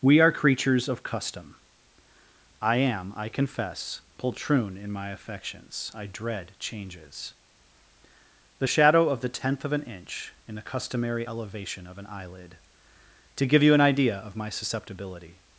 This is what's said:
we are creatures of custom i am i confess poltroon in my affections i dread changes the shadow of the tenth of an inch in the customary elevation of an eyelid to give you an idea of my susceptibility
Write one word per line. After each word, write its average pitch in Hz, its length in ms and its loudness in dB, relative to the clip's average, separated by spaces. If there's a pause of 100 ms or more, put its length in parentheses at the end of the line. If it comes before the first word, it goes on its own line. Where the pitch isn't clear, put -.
we 143 160 8
are 165 120 8
creatures 135 580 2
of 127 160 -4
custom 90 520 -8 (1040)
i 113 160 2
am 104 400 0
i 107 100 -6
confess - 720 -4 (160)
poltroon 110 640 0
in 101 120 -8
my 101 160 -6
affections - 840 -10
i 104 140 -10
dread 101 500 -6
changes 87 760 -12 (1300)
the 131 80 0
shadow 156 420 6
of 127 120 -2
the 123 80 -4
tenth 135 360 -4
of 139 60 -2
an 143 100 -2
inch - 520 -12 (140)
in 110 60 -10
the 107 80 -8
customary 120 680 -4
elevation 104 640 -10
of 90 100 -16
an 101 100 -14
eyelid 92 500 -14 (800)
to 139 100 2
give 143 160 6
you 151 100 10
an 147 60 8
idea 135 380 4
of 104 180 -12
my 107 140 -6
susceptibility 92 880 -8 (220)